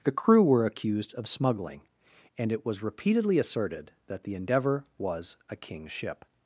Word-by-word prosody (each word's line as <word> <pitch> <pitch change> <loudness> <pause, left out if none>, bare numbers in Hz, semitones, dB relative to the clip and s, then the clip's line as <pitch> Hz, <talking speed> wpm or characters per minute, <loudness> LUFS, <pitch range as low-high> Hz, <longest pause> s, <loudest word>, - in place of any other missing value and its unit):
The - - +2
crew 225 - +7
were 130 - +5
accused 105 -1 -3
of 120 -3 -7
smuggling, 100 - 0 0.6
and 115 -2 -2
it 110 - -4
was 110 -4 -4
repeatedly 200 - +1
asserted 100 -8 -3 0.2
that - - -10
the 100 - -7
Endeavour 135 +8 0
was 85 -3 -5
a - - -9
king's 80 -1 -14
ship. - - -8
110 Hz, 165 wpm, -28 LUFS, 100-135 Hz, 0.6 s, crew